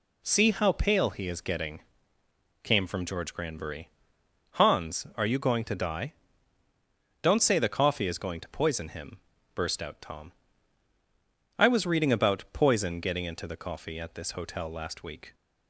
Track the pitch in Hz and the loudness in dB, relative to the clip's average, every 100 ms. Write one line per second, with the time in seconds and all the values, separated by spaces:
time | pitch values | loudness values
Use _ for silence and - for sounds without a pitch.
0 | _ _ - - 220 - 208 - - 208 | _ _ -2 4 4 4 2 2 2 4
1 | 120 - 92 87 - 82 78 78 _ _ | 2 -2 -4 -4 -4 -2 -4 -8 _ _
2 | _ _ _ _ _ _ - 107 92 95 | _ _ _ _ _ _ 2 2 2 -6
3 | 87 90 82 - 82 80 78 76 85 _ | -6 -6 -8 -8 -10 -8 -10 -10 -14 _
4 | _ _ _ _ _ - 214 117 82 - | _ _ _ _ _ 2 4 4 -2 -10
5 | - - 107 135 131 117 110 95 87 80 | -10 -4 -2 0 0 0 -2 -4 -4 -4
6 | 135 _ _ _ _ _ _ _ _ _ | -8 _ _ _ _ _ _ _ _ _
7 | _ _ 160 220 - 185 110 - 143 - | _ _ 4 4 4 4 2 4 2 4
8 | 95 87 95 82 - - 156 135 80 80 | -2 -2 -4 -6 -10 -2 0 0 -6 -10
9 | 71 - _ _ _ - 87 - 76 71 | -12 -16 _ _ _ -2 -2 -2 -6 -10
10 | - 76 78 _ _ _ _ _ _ _ | -14 -12 -12 _ _ _ _ _ _ _
11 | _ _ _ _ _ - 233 240 175 165 | _ _ _ _ _ 4 6 6 2 2
12 | 151 113 107 98 - - 147 113 95 85 | 4 4 4 2 -4 2 4 4 0 -2
13 | 92 90 87 82 85 82 90 80 - 80 | -2 -2 -4 -8 -10 -8 -8 -8 -8 -8
14 | 82 - 85 - 82 92 82 80 80 - | -8 -8 -8 -8 -6 -6 -6 -6 -8 -10
15 | 82 76 - _ _ _ | -12 -12 -16 _ _ _